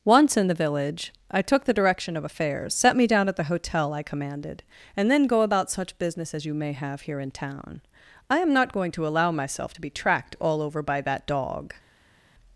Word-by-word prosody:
Once 260 +6 +8
in 210 -4 +3
the 180 - +2
village, 150 0 -3 0.2
I 195 0 +1
took 275 +3 +2
the 245 - +3
direction 185 -4 +1
of 155 - -6
affairs. 150 -4 -3
"Set 250 +1 +6
me 250 -1 +6
down 210 -4 +4
at 195 - -1
the 175 - -2
hotel," 160 -2 -2
I 150 - -5
commanded, 145 0 -8 0.3
"and 200 +5 +2
then 285 -1 +6
go 230 -3 +4
about 205 -3 +2
such 185 -2 -5
business 170 -2 -5
as 155 0 -6
you 155 - -5
may 150 -1 -4
have 140 0 -8
here 145 +1 -7
in 135 -1 -8
town. 140 0 -11 0.5
I - - +4
am 335 -4 +3
not 260 -1 +4
going 185 -4 -2
to 160 - -3
allow 165 +3 +2
myself 140 -4 -5
to 165 - -19
be 145 - -8
tracked 180 +4 0
all 155 -1 0
over 150 0 -4
by 140 -1 -1
that 135 0 -3
dog." 140 -3 -4
165 Hz, 220 wpm, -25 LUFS, 145-200 Hz, 0.5 s, Once